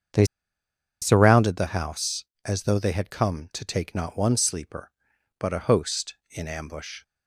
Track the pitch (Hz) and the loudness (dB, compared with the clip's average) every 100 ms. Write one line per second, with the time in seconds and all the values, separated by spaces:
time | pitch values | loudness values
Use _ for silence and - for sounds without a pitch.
0 | _ - 101 _ _ _ _ _ _ _ | _ 2 2 _ _ _ _ _ _ _
1 | - 101 104 117 107 90 85 92 78 80 | 2 6 8 8 4 -2 -4 -4 -6 -8
2 | - - - _ - 98 - 101 98 92 | -8 -8 -14 _ -6 -4 0 0 0 -2
3 | 95 - 107 82 82 - - 95 85 95 | -6 -2 -2 -2 -10 -14 -6 -6 -4 -6
4 | 82 - 107 120 - 87 73 - - _ | -6 -2 0 0 -2 -6 -10 -16 -16 _
5 | _ _ _ _ 92 87 - 104 - - | _ _ _ _ -6 -4 2 2 2 -8
6 | - - _ - 80 80 76 78 - - | -10 -16 _ -10 -8 -8 -10 -14 -14 -18
7 | _ _ | _ _